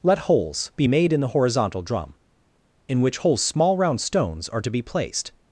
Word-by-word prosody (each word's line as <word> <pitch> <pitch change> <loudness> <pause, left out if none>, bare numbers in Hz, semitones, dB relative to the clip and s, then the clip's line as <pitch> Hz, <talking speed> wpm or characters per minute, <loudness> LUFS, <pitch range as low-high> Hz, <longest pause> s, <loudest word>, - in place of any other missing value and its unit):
Let 190 +2 +3
holes 75 -2 +1
be 145 - +2
made 155 +7 +4
in 155 - +3
the 130 -4 -3
horizontal 115 -8 +1
drum, 85 - -6 0.7
in 130 -2 0
which 130 0 +1
holes 160 - +2
small 170 +5 +3
round 170 - +1
stones 80 0 -2
are 115 0 -4
to - - -5
be 125 - -2
placed. - - -4
130 Hz, 195 wpm, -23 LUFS, 110-160 Hz, 0.7 s, made